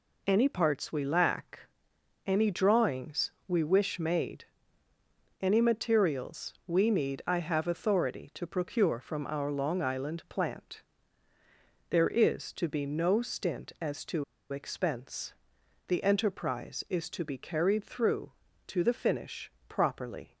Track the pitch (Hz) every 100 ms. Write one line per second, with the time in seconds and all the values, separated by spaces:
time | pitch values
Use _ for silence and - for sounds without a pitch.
0 | _ _ - 196 277 180 160 147 - 151
1 | 139 165 160 - - - - _ _ _
2 | _ _ - 196 220 175 190 226 214 131
3 | 131 147 - _ - 180 156 190 196 -
4 | 160 175 120 120 - _ _ _ _ _
5 | _ _ _ _ 185 220 233 226 - 220
6 | 185 135 120 - - - - 175 220 196
7 | 139 139 - 175 160 160 165 170 220 196
8 | 135 - - - 170 185 180 - 185 120
9 | - 151 147 151 143 139 139 180 135 131
10 | 143 165 - - 160 - _ - _ _
11 | _ _ _ _ _ _ _ _ _ 175
12 | 165 - 196 135 - - 160 147 143 151
13 | 175 214 240 - 180 123 135 - 156 147
14 | - 160 143 _ _ 139 - - 170 123
15 | 131 - - _ _ _ _ _ - 175
16 | - 202 214 - 160 123 - - - 175
17 | - - 151 131 - 160 175 214 - -
18 | 226 120 131 _ _ _ - 180 180 240
19 | 220 135 - - - _ _ - 156 -
20 | 123 92 69 _